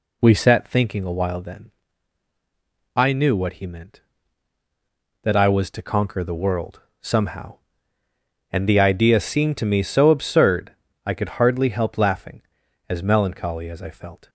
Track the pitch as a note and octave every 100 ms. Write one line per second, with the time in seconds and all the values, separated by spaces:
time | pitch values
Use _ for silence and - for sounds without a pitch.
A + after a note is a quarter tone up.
0 | _ _ A#2 G#2 B2 A#2+ - C3 A#2 G#2
1 | F#2 F2+ F2+ F2+ F2+ F2+ G#2+ _ _ _
2 | _ _ _ _ _ _ _ _ _ -
3 | C3+ C3+ D3 G2+ F2+ - F#2 E2+ F2 _
4 | _ _ _ _ _ _ _ _ _ _
5 | _ _ G#2+ G2+ G2+ G2 F#2+ - - G#2
6 | G#2 F#2+ F2 E2 G2 F2+ E2 - _ _
7 | - A2+ G2 E2 - - _ _ _ _
8 | _ _ _ _ _ F#2 G2 G2+ G2 F#2+
9 | A2+ A2 - D3+ D3+ D3 G#2+ G2+ F#2+ -
10 | D3+ D3 - E3 A2+ F2 - _ _ _
11 | - G2 G2 - B2 B2+ C3 G#2 A2+ -
12 | G2+ F#2 - - _ _ _ _ _ F2
13 | G2 G#2+ G2 D#2+ F2 E2 E2+ E2+ F#2 -
14 | F2 F2 _